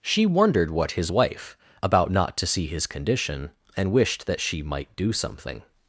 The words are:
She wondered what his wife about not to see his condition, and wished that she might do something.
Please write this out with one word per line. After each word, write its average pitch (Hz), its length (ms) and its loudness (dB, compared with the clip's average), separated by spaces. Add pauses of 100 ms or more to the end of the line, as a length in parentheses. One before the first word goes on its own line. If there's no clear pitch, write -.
She - 240 2
wondered 170 460 4
what 80 200 0
his 85 200 -2
wife - 480 0 (240)
about 95 300 4
not 92 260 2
to 92 100 -4
see 85 200 -2
his 76 200 -4
condition, 73 640 -4 (260)
and 95 140 0
wished - 360 2
that 92 140 -2
she 78 220 -4
might 71 340 -6
do 107 160 0
something. - 500 -8 (260)